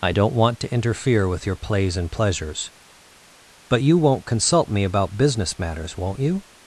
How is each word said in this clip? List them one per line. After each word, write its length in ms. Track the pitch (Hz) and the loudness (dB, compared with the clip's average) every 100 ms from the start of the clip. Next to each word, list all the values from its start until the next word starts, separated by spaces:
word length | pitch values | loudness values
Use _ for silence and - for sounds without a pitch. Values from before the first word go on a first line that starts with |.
I 80 | 90 | 0
don't 240 | 95 107 | 2 2
want 260 | 123 113 120 | 4 2 0
to 120 | - | -4
interfere 540 | 123 113 110 139 110 92 | -2 -2 -2 0 2 2
with 180 | 87 101 | -2 -4
your 100 | 92 | -6
plays 420 | - 101 95 90 | -2 0 0 -2
and 120 | 85 | -4
pleasures; 640 | - 104 90 78 76 - - - - - - - - - - - | -2 -2 -2 -6 -10 -12 -14 -20 -20 -20 -20 -20 -20 -20 -20 -2
but 160 | 120 | 2
you 160 | 139 170 | 4 4
won't 280 | 151 127 - | 4 2 0
consult 440 | 113 - 170 - | -2 2 2 2
me 140 | 104 | 0
about 340 | 98 101 92 101 | 2 0 -2 2
business 400 | 143 117 90 - | 0 2 -4 -4
matters, 400 | 82 80 78 - | -6 -6 -8 -6
won't 220 | 90 98 | -6 -2
you? 240 | 139 190 - - | -2 -2 -6 -20